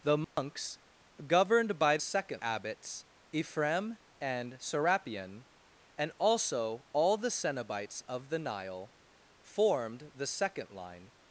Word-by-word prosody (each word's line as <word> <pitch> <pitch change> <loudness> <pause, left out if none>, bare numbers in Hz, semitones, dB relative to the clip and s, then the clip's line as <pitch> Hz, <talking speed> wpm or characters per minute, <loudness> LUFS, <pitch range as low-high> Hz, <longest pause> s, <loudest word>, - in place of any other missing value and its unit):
The 150 0 +5
monks, 150 -2 -4 0.5
governed 205 +5 +6
by 150 -1 +6
second 195 +5 -1
abbots 110 -1 -4 0.3
Ephrem 165 +8 0 0.2
and 125 -3 -3
Serapion, 130 - 0 0.5
and 150 +2 -1
also 140 - +3
all 175 +9 +5
the 245 +3 -1
cenobites 110 - -2
of 125 +2 -7
the 165 - 0
Nile, 95 -10 -7 0.5
formed 150 - 0
the 140 +1 -4
second 195 +7 -1
line. 90 -1 -14
145 Hz, 110 wpm, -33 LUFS, 115-180 Hz, 0.5 s, governed